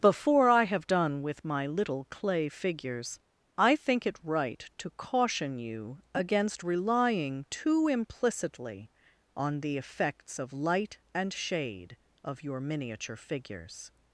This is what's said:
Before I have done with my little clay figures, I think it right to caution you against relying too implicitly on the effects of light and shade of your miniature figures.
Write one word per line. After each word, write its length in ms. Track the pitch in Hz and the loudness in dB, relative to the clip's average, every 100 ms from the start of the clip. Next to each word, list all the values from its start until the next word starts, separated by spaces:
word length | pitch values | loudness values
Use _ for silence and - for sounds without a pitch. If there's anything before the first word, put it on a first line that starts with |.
Before 480 | 208 175 294 294 254 | 8 6 4 6 8
I 140 | 240 | 6
have 240 | 214 196 - | 4 0 2
done 340 | 185 160 143 | 2 4 0
with 240 | 147 143 | -4 -6
my 220 | 156 143 139 | -4 -2 -2
little 400 | 160 208 135 135 | -2 -2 -4 -8
clay 400 | - 202 175 151 | -4 0 0 -2
figures, 680 | - 190 160 127 120 117 - _ _ _ | -2 -4 -2 -6 -6 -8 -12 _ _ _
I 200 | - 220 | 4 4
think 320 | 302 - 247 214 | 4 2 0 0
it 100 | - | -4
right 440 | 160 156 131 - - - | -2 0 0 -4 -14 -12
to 100 | 180 | -12
caution 720 | - - 254 240 - 143 127 | -10 -2 2 2 0 -4 -4
you 400 | 117 110 107 135 _ | -6 -8 -8 -12 _
against 480 | - 180 208 208 - | -4 0 2 0 -2
relying 840 | 175 175 202 240 247 208 143 135 139 | -2 0 2 2 2 2 -2 -4 -8
too 360 | - 311 320 311 | -4 2 2 4
implicitly 1040 | 254 220 - 240 - 165 - 123 98 110 _ _ _ _ - | 2 -2 -2 -2 0 -6 -6 -10 -10 -14 _ _ _ _ -4
on 240 | 147 147 | -2 -2
the 160 | 147 143 | -2 -4
effects 600 | - - 160 - - - | -6 -2 -2 -2 -14 -10
of 160 | 131 | -8
light 460 | 139 160 185 208 - _ | -4 0 0 0 -10 _
and 200 | 175 190 | -4 -4
shade 640 | - - 175 131 95 87 - _ _ | -4 -4 -2 -4 -8 -14 -20 _ _
of 180 | - 135 | -10 -8
your 200 | 147 131 | -8 -6
miniature 560 | 139 151 123 110 - 113 | -4 -4 -6 -8 -10 -12
figures. 760 | - 143 - 95 85 - - _ _ | -6 -8 -6 -12 -12 -16 -18 _ _